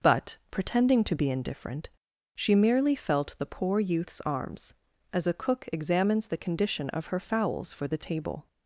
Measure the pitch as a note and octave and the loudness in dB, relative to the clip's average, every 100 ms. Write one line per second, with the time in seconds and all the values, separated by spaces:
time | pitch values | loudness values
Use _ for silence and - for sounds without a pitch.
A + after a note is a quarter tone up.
0 | D#3+ A#2 - - _ - - A#3+ B3 B3+ | 6 4 0 -20 _ -6 0 2 4 4
1 | G#3+ D3+ C#3 C3 B2+ - - C3+ - _ | 4 0 0 0 -4 -8 -8 -8 -10 _
2 | _ _ _ - - G3+ G#3+ B3 C#4+ C#4 | _ _ _ -6 4 6 6 4 2 0
3 | - C#3+ D3 - C3+ - F#3 G3+ G3 E3 | 2 0 0 -6 -8 -4 0 0 2 0
4 | F3 - - C3+ - - - _ _ _ | -2 -6 -4 -4 -6 -10 -12 _ _ _
5 | _ F3+ F3 E3+ - B3+ - D#3+ D#3 F3 | _ -2 0 -2 -2 -2 -4 -6 0 2
6 | G3+ G#3+ - D#3+ - E3 G#3 - C#3 - | 4 2 -2 -6 -4 -2 -2 -2 -4 -6
7 | - F#3 - A3+ G3 E2+ - - C#3+ D#3 | -4 -6 -2 0 0 -2 -6 -6 -4 -4
8 | - D#3 D3+ D#3 - _ | -4 -4 -4 -8 -12 _